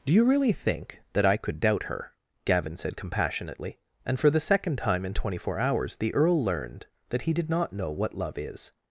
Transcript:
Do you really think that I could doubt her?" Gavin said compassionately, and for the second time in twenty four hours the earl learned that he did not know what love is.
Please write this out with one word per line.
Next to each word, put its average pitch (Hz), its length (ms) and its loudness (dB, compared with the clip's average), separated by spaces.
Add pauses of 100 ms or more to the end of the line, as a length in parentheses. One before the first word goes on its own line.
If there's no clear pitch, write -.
Do 139 80 2
you 214 100 6
really 269 280 4
think - 500 -4 (120)
that 101 120 4
I 98 120 6
could 78 220 -6
doubt 107 240 2
her?" - 300 -8 (320)
Gavin 87 300 0
said - 220 -6
compassionately, 87 800 -4 (280)
and 127 140 -2
for 151 100 6
the 151 100 2
second 170 380 0
time 92 280 0
in 95 80 -4
twenty 98 240 2
four 87 220 -4
hours 120 380 -2
the - 180 -2
earl 160 280 4
learned 78 440 -4 (220)
that - 140 -2
he 165 100 0
did 160 160 -2
not 165 220 -2
know 92 200 -2
what 92 240 -2
love 82 220 -4
is. - 340 -8 (180)